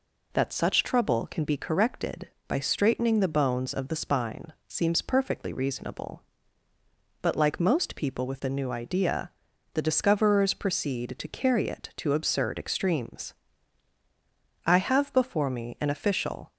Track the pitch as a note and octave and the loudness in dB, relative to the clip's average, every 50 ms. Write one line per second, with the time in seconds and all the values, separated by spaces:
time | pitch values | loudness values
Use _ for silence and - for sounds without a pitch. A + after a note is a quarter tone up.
0 | _ _ _ _ _ _ _ - B2+ - - - E3 F#3 - - - - - B3 | _ _ _ _ _ _ _ 0 0 0 0 0 0 2 2 0 0 2 0 2
1 | A3 E3 B2 A#2 D3 - - - D3+ - D3 C#3 - - D#3+ E3+ G#3+ B3 - - | 2 4 2 0 0 -2 -2 -2 0 0 0 -2 0 -2 2 2 2 2 0 -4
2 | - - - - - - _ _ _ _ - - - - - - G3+ A3 A#3+ - | -4 -4 -4 -8 -12 -16 _ _ _ _ -4 -2 -2 -2 0 4 4 4 4 4
3 | A#3 A#3 A3 G#3+ G3 E3+ D3+ D#3 C#3+ C3 B2+ B2+ B2+ C3 - - C3+ C3+ E3 - | 2 2 4 2 2 2 2 2 2 2 2 0 -2 -2 -4 -6 -6 -4 -6 -8
4 | - _ D3 C3 A#2+ A2 - - - - - _ _ _ - - E3+ E3 E3+ - | -2 _ 0 0 0 -4 -6 -10 -12 -14 -16 _ _ _ -2 0 0 2 2 0
5 | - - - C4 C4 - - - - - - - C3 C#3 C3 - - - A2+ - | -2 2 0 0 2 2 -4 -4 -2 -6 -4 -2 -2 -2 -2 -4 -8 -8 -8 -6
6 | G1+ G1+ - - _ _ _ _ _ _ _ _ _ _ _ _ _ _ _ _ | -8 -8 -10 -14 _ _ _ _ _ _ _ _ _ _ _ _ _ _ _ _
7 | _ _ _ _ - F3 - D#3 D3+ D3+ D3+ - E3+ F#3 C4 F4+ - - - - | _ _ _ _ 0 0 2 4 2 2 2 2 2 4 4 2 0 -4 -4 -4
8 | - C3+ C3 - B2+ B2+ C#3 - - C3 C3+ C#3 C3+ B2+ B2 A#2+ A#2+ - - F#3+ | -4 -4 -2 -4 -4 -4 -4 -4 -4 -2 -2 -2 -2 -4 -4 -6 -6 -2 0 0
9 | F#3+ D3 - C#2+ - - _ _ _ _ _ _ _ _ _ D#3 C#3 D#3 - - | 2 2 0 -2 -4 -8 _ _ _ _ _ _ _ _ _ 0 0 0 0 2
10 | - G3+ G#3 G3+ G#3+ G#3 G#3 G3+ G3 G3 - _ - F#3+ - - - D3 C3 A#2 | 4 2 4 4 4 4 4 4 2 2 -2 _ -2 -2 -2 -2 -4 -4 -4 -4
11 | A#2+ - B2 - - - - - - C4 B3+ G#3 B2 - D#2 - - - - - | -6 -8 -8 -8 -8 -10 -8 0 0 2 2 2 0 -2 -4 -8 -12 -16 -16 -4
12 | - D3+ C#3 D#3 D#3 - - - B2+ G#2+ - E2+ - - - - - F#3 E3+ C#3 | 0 0 0 2 0 0 0 0 0 -2 -2 -6 -6 -6 -4 -2 0 0 0 0
13 | A#2 - - - - - - _ _ _ _ _ _ _ _ _ _ _ _ _ | -2 -6 -10 -12 -12 -14 -14 _ _ _ _ _ _ _ _ _ _ _ _ _
14 | _ _ _ _ _ _ _ _ _ _ _ _ _ - F3 F#3 F#3 - B3+ C#4 | _ _ _ _ _ _ _ _ _ _ _ _ _ 2 2 2 2 2 2 2
15 | C#4+ - - B3+ B3+ - - D#3 C#3+ C3+ C3 A#2+ A#2 A#2+ B2 _ D3 C#3+ D3 - | 2 2 2 0 0 2 -2 -2 -2 0 -2 -4 -6 -8 -4 _ 0 0 0 0
16 | - G3+ F#3+ - - - - - - - _ | 0 0 0 0 -4 -4 -6 -6 -10 -16 _